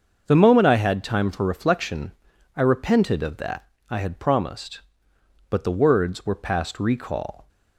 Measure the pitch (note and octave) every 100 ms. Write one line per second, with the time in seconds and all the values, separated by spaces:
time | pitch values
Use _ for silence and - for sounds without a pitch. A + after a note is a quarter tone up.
0 | _ _ - D3+ G#3+ A#3+ F3 A2+ G#2 G2
1 | - G#2+ G2+ - F#2+ F2+ D#3 E3+ - D#2+
2 | D#2+ _ _ _ _ - C3 B2+ - A#3
3 | F#3+ F2 D#2 D#2 - - _ _ _ G#2+
4 | G2 F2 - C3+ F2+ - - - _ _
5 | _ _ _ _ _ G2+ - F2+ D3+ A#2
6 | F2 F#2 - G2 - F2+ F2 - G#2 B2+
7 | - A#1+ G1+ - _ _ _